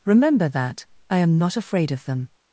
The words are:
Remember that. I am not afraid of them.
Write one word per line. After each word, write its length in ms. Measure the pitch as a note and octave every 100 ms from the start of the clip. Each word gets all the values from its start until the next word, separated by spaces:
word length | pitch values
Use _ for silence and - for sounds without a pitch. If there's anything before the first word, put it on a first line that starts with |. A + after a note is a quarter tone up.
Remember 440 | G3 A3 D4 C#4 D#3+
that. 360 | C3+ B2+ - - - -
I 80 | F#3
am 200 | E3+ E3
not 200 | F3 A#3
afraid 340 | - F#3 D#3
of 140 | C3
them. 240 | - C3 B2+ _ _